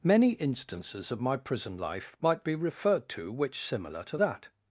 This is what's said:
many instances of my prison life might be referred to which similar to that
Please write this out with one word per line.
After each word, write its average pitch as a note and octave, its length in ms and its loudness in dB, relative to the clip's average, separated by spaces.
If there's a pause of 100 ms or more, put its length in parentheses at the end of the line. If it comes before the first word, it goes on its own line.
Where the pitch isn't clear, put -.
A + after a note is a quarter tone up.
many A3+ 280 8
instances A#2 800 -4
of A#2 80 -2
my B2+ 160 0
prison A2+ 420 -6
life F2+ 440 -6
might E3 240 2
be D#3 100 -2
referred E3 540 0
to F2+ 240 -8
which C3+ 260 -2
similar D#2+ 460 -6
to - 120 -8
that F#3 320 -2 (220)